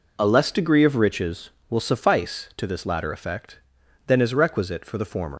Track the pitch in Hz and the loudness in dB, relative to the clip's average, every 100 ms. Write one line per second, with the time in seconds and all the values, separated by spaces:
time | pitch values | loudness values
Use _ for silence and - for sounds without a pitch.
0 | _ - 104 123 147 - 160 151 151 135 | _ -2 4 4 2 -4 2 4 4 4
1 | 104 - 87 85 - _ _ 117 - 127 | 0 0 -6 -6 -14 _ _ -6 -2 0
2 | 202 156 85 - - - 101 90 - 82 | 2 2 -2 -12 -14 -10 -6 -6 -4 -4
3 | 80 - 87 87 - - _ _ _ _ | -4 -8 -8 -10 -12 -20 _ _ _ _
4 | - 127 120 127 160 - 90 85 - 104 | 0 2 2 2 0 0 -4 -8 -8 -8
5 | 104 95 82 | -6 -6 -6